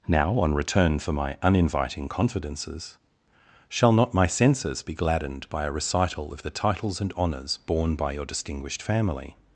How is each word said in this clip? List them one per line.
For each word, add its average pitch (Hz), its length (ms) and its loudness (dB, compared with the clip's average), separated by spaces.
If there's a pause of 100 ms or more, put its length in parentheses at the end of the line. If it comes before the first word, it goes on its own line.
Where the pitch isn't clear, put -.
"Now, 85 320 4
on 78 140 2
return 76 460 2
for 80 140 -4
my 71 280 -4
uninviting 76 640 2
confidences, 76 920 -6 (720)
shall 120 220 4
not 113 220 4
my 92 140 6
senses 120 560 2
be 80 100 -8
gladdened 76 560 -2
by 78 140 -4
a 76 80 -2
recital 82 640 -2
of 85 80 -14
the - 80 -8
titles 101 500 -2
and 95 140 -4
honours 71 520 -2
borne 80 300 0
by 71 180 -2
your 71 120 -6
distinguished 69 560 -8
family? 82 560 -2 (180)